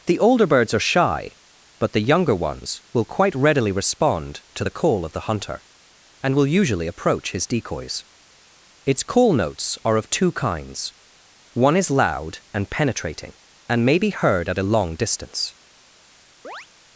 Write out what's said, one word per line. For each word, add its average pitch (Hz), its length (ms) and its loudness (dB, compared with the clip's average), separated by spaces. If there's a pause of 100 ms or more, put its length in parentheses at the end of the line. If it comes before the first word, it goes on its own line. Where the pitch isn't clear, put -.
The 175 120 2
older 226 280 4
birds 127 260 4
are - 200 0
shy, 85 420 0 (420)
but - 160 -2
the 110 80 2
younger 143 340 2
ones 73 460 -6 (120)
will 113 120 2
quite 190 300 0
readily 135 360 2
respond 92 720 -2 (140)
to 107 100 -4
the 95 80 -2
call 113 320 0
of 78 100 -8
the - 140 -6
hunter 98 360 -4 (600)
and 135 120 0
will 139 120 4
usually 135 400 0
approach 98 440 -2
his - 160 -4
decoys. - 560 -6 (840)
Its 135 180 0
call 240 300 4
notes 78 500 -2
are 110 140 4
of 107 120 -2
two 180 220 2
kinds. 73 600 -6 (600)
One 135 220 4
is 185 160 0
loud 82 480 0 (140)
and 101 160 -2
penetrating - 640 -4 (340)
and 120 180 0
may 147 120 4
be 208 120 0
heard 98 380 0
at 90 100 -2
a 98 120 -2
long 95 260 0
distance. - 600 -6 (1400)